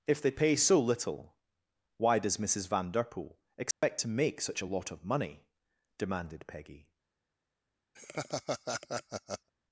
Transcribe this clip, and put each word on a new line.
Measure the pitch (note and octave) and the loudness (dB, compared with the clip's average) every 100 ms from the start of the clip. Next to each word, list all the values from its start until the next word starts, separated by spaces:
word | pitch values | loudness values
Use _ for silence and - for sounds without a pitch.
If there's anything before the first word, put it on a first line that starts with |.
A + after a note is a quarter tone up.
| - | 2
"If | D3 | 2
they | C#3 | 2
pay | - D#3 | 2 4
so | D3 - F#3 | 6 8 8
little, | A#2+ A#2 - D2 D2 _ _ _ _ _ _ _ | 6 2 0 -4 -10 _ _ _ _ _ _ _
why | A2+ A2+ | 4 4
does | G2+ - | 2 0
Missus | G#2 G#2 | 0 -2
Van | F#2 G2+ F2+ | 0 -2 0
derpool | A2 A#2 - D2+ - _ - | -2 -2 -6 -10 -14 _ -10
expect | B2 - D3+ - | -6 0 0 0
to | A2+ | -2
make | A2+ D3 - | 0 0 -2
such | - - | -6 -6
a | |
lot | F#2 F#2 - | -4 -4 -4
of | D#2 | -10
money?" | F2 C#3 F2+ D2+ _ _ _ _ _ - | -4 -2 -2 -10 _ _ _ _ _ -8
demanded | G2 F#2 E2+ D#2+ - | -4 -4 -6 -12 -14
Peggy. | D#2 D2+ D2 _ _ _ _ _ _ _ _ _ _ _ - - - C#3+ C#3 - B2 - A#2 - A#2+ _ G#2 - G2+ _ _ _ | -14 -14 -20 _ _ _ _ _ _ _ _ _ _ _ -20 -10 -10 -6 -6 -4 -6 -4 -8 -6 -10 _ -12 -8 -12 _ _ _